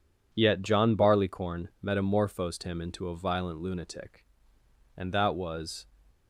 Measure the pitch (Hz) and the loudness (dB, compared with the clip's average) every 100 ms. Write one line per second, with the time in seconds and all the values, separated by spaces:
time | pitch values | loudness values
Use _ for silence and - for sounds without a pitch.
0 | _ _ _ - 107 95 95 104 113 104 | _ _ _ 2 2 2 2 4 4 6
1 | 104 104 95 - 90 85 85 _ 98 98 | 6 6 2 -2 -6 -6 -10 _ -2 0
2 | 98 104 104 - 87 - 90 85 85 - | 2 2 2 -2 -6 -4 -6 -6 -6 -6
3 | 90 85 92 90 90 80 90 90 80 - | -8 -4 -2 0 -2 -6 -6 -6 -8 -12
4 | - - _ _ _ _ _ _ _ - | -16 -20 _ _ _ _ _ _ _ -10
5 | 92 101 101 82 87 80 80 - - _ | -4 0 0 0 -4 -6 -8 -12 -16 _
6 | _ _ | _ _